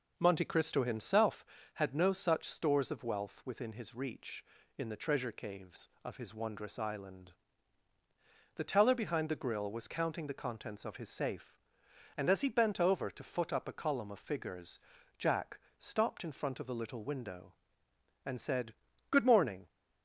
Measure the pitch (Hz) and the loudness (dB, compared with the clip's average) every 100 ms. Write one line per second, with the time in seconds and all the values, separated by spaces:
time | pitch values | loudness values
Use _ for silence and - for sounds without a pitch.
0 | _ _ 175 165 160 165 151 147 123 110 | _ _ 4 4 2 2 2 2 2 0
1 | - 196 220 - - - - - 147 135 | 4 6 6 0 -20 -20 -20 -2 0 4
2 | 185 185 - 160 - - 156 143 131 123 | 2 2 2 2 0 0 4 4 2 -4
3 | 120 104 101 - - 117 113 107 110 113 | -2 -2 -4 -8 -8 -6 -6 -6 -10 -6
4 | 135 - - - _ - _ - 117 107 | -6 -6 -12 -12 _ -20 _ -6 -6 -2
5 | - 147 123 - 110 98 92 - - _ | 2 2 0 -6 -8 -8 -12 -16 -18 _
6 | 123 120 110 107 113 104 104 - 107 104 | -10 -8 -10 -4 -4 -4 -6 -4 -4 -4
7 | 98 92 92 - _ _ _ _ _ _ | -8 -14 -18 -20 _ _ _ _ _ _
8 | _ _ _ _ _ - - 196 226 254 | _ _ _ _ _ -8 2 6 6 4
9 | 170 160 156 147 131 107 104 113 - - | 2 0 0 -2 0 0 -2 -4 -6 -4
10 | 165 165 147 135 135 113 120 104 110 - | -2 -2 -8 -6 -6 -6 -8 -8 -10 -10
11 | 110 - 139 92 - _ _ _ _ - | -10 -4 -4 -4 -12 _ _ _ _ -20
12 | - - 143 190 277 240 220 196 175 190 | -12 -2 2 2 2 4 2 4 4 4
13 | 104 - - - 165 139 - - 160 135 | 0 -6 -6 -4 0 -2 -4 -4 -2 -2
14 | 104 101 - 147 107 92 87 - _ - | -4 -10 -6 -4 -4 -8 -10 -16 _ -20
15 | _ _ 165 113 - - _ _ - - | _ _ 0 2 -2 -14 _ _ -6 0
16 | 220 - 165 - 160 165 131 120 113 120 | 0 0 -10 -4 -4 -4 -4 -4 -4 -6
17 | 110 139 107 90 95 _ _ _ _ _ | -6 -4 -6 -8 -12 _ _ _ _ _
18 | _ _ - 127 - 131 110 - _ _ | _ _ -8 -6 -2 -2 -2 -12 _ _
19 | _ 277 240 220 131 95 92 _ _ _ | _ 4 8 6 6 -4 -16 _ _ _